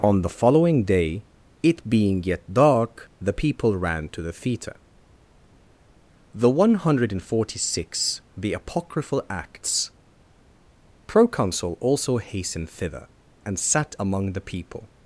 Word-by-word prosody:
On 100 -3 +4
the 85 -1 -4
following 145 - +5
day, 95 0 0 0.4
it 165 -7 +2
being 100 -5 +2
yet 90 -1 -4
dark, 115 -2 +3
the 100 - -2
people 115 -8 0
ran 80 -4 -3
to - - -10
the 85 0 -7
theatre. 120 +2 -6 1.5
The 120 +3 +4
one 195 - +5
hundred 145 - +1
forty 110 +2 -2
six - - -1
THE - - -4
APOCRYPHAL - - -5
ACTS - - -2 1.2
proconsul 95 - +2
also 130 0 +1
hastened 90 -6 -6
thither, - - -9 0.4
and 100 -3 -5
sat 150 - +2
among 95 -1 -2
the 95 - -7
people. 95 -3 -12
105 Hz, 125 wpm, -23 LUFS, 95-130 Hz, 1.5 s, following